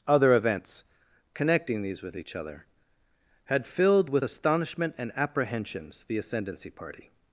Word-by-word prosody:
Other 140 -3 +7
events, 115 -5 +1 0.5
connecting 145 -7 +1
these 95 -2 -6
with - - -11
each - - -9
other, - - -10 0.8
had 135 -2 0
filled 190 - +4
with 135 -1 +1
astonishment 160 +4 -1
and 120 -3 -6
apprehensions 120 - -4
the 110 - -3
ascendancy 100 -3 -6
party. - - -15
135 Hz, 130 wpm, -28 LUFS, 110-155 Hz, 0.8 s, Other